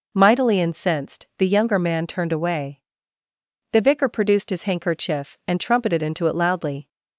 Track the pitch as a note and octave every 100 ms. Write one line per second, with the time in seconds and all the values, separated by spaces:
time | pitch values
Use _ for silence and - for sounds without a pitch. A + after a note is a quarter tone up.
0 | _ G3 G3 B3 B3+ G3 E3+ E3 F3+ D#3
1 | C#3 - - _ F#3+ G3+ A3+ G3+ F3 E3
2 | E3 - E3+ D#3+ E3+ E3 C#3 C#3+ _ _
3 | _ _ _ _ _ _ _ A3 A3 D4
4 | B3+ - G3+ G3+ - F3+ - F3 F3+ E3
5 | - D3 C#3+ - - F3+ - A#3+ A3 E3
6 | D#3 D#3 E3 E3 F3 F3+ D3+ C#3 - _
7 | _